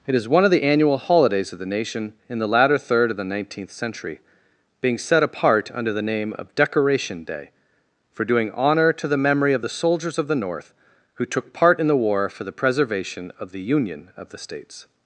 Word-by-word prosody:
It 135 - 0
is 115 -3 -1
one 170 +8 +5
of 205 - +5
the 175 - +4
annual 145 0 +4
holidays 100 - +2
of 90 - -14
the 95 - -9
nation 105 +2 -5 0.2
in 120 -2 -6
the 110 - -2
latter 135 +6 +5
third 120 -2 +1
of 105 - -8
the 100 - -6
nineteenth 100 0 -8
century, 115 -3 -8 0.6
being 125 -2 0
set 160 +4 +3
apart 110 -7 +2
under 115 -2 -3
the 105 +1 -4
name 110 0 -4
of - - -14
Decoration 140 - +1
Day, - - -10 0.6
for - - -3
doing 115 -3 0
honor 155 +5 +3
to 155 -1 -7
the 145 - +1
memory 140 0 +2
of 130 - 0
the - - -6
soldiers 170 0 -2
of 160 - -1
the 155 - 0
North 95 -10 -6 0.4
who - - -3
took - - -5
part 170 0 +4
in 160 - 0
the 150 -2 +4
war 100 -5 0
for 105 - -12
the 95 - -10
preservation 110 - -2
of 90 - -12
the 95 - -10
union 145 +10 -3
of - - -15
the - - -16
States. - - -14
120 Hz, 215 wpm, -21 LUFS, 105-145 Hz, 0.6 s, one